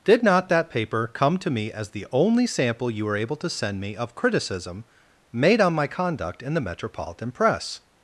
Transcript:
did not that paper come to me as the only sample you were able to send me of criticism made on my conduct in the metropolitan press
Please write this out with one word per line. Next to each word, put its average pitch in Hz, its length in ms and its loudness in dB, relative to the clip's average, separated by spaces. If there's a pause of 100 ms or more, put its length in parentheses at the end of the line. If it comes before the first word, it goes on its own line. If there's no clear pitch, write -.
did 233 200 6
not 185 260 4
that 165 220 2
paper 117 380 -2
come 147 300 2
to - 120 -4
me 110 220 -2
as 104 180 -8
the 101 220 -10
only 226 340 4
sample 123 440 0
you 107 140 -4
were 104 120 0
able 117 200 -2
to 175 140 -6
send 101 300 -4
me 101 160 -8
of 117 200 -8
criticism 101 720 -2 (460)
made 170 280 4
on 180 140 4
my 147 140 0
conduct 131 540 -6
in 139 120 -6
the 160 80 -2
metropolitan 90 720 -8
press - 500 -2 (220)